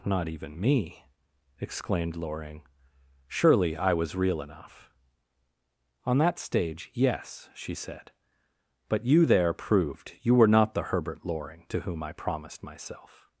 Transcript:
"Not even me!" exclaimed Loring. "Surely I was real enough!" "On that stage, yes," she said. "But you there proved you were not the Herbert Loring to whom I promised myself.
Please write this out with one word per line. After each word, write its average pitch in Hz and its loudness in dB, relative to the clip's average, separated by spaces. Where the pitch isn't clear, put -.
"Not 92 -2
even 78 -10
me!" 104 -2
exclaimed 85 -4
Loring. 78 -8
"Surely 95 4
I 92 2
was 82 -2
real 92 0
enough!" 78 -16
"On 123 2
that 170 2
stage, 85 -4
yes," - -4
she - -10
said. - -14
"But 110 -2
you 156 6
there 92 4
proved - 0
you 117 2
were 120 8
not 110 6
the 85 -2
Herbert 80 -4
Loring 82 -6
to 90 -4
whom 82 -6
I 78 -8
promised 78 -8
myself. - -18